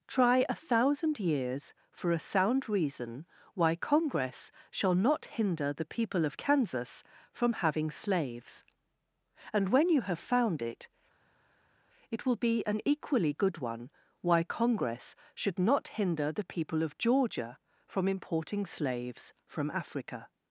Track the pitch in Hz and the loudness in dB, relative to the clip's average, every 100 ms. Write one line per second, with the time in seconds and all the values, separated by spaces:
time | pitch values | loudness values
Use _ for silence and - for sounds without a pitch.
0 | - - 247 254 - 175 - 226 262 285 | -2 2 4 4 2 -2 0 2 4 2
1 | 311 294 180 143 123 135 - - _ - | 0 0 2 2 0 -4 -6 -20 _ -4
2 | 175 165 - 196 196 262 247 208 147 - | 0 0 0 2 2 2 0 0 0 -2
3 | 117 120 170 _ - - 165 165 - 302 | -8 -8 -12 _ -14 0 2 2 2 2
4 | 320 160 131 - - - - - 190 180 | 2 -2 -2 -6 -16 -20 -12 -2 2 4
5 | 220 - - - 208 160 143 143 - - | 4 0 -4 -2 0 0 -2 -2 -6 -4
6 | 220 190 156 - - 285 220 120 123 - | -2 0 -2 -2 0 2 2 -2 -6 -12
7 | - - _ - 240 226 165 156 156 - | -18 -20 _ -2 -2 2 0 0 -4 -4
8 | - 185 139 120 - - - _ _ _ | -2 0 -2 -6 -12 -16 -16 _ _ _
9 | _ _ _ _ - 214 190 254 349 302 | _ _ _ _ -2 0 4 4 4 2
10 | 185 165 - 247 233 160 117 - - _ | 2 -6 0 0 2 -2 -4 -6 -14 _
11 | _ _ _ _ _ _ _ _ _ _ | _ _ _ _ _ _ _ _ _ _
12 | _ 226 262 240 233 233 - 208 - 294 | _ -2 0 2 2 2 0 0 0 -2
13 | - 254 156 147 190 175 123 117 123 _ | 2 2 2 2 0 0 -4 -4 -10 _
14 | _ _ 175 170 165 - 240 214 131 120 | _ _ 2 2 2 0 0 2 0 -2
15 | - - - - 202 175 185 269 - - | -10 -16 -20 -4 -4 2 2 2 0 -2
16 | 190 156 147 156 185 - 156 160 160 - | 0 0 -2 -2 -6 -4 -2 -2 -2 -2
17 | 233 269 247 - 117 127 _ _ _ - | 2 2 2 -4 -8 -12 _ _ _ 0
18 | 185 190 - 160 160 202 190 - 143 123 | 0 -2 -2 -4 -2 -4 -6 -4 -2 -2
19 | 123 - - _ _ - 151 185 - 143 | -6 -10 -14 _ _ -4 -2 -4 -6 -8
20 | - 117 - _ _ | -8 -12 -14 _ _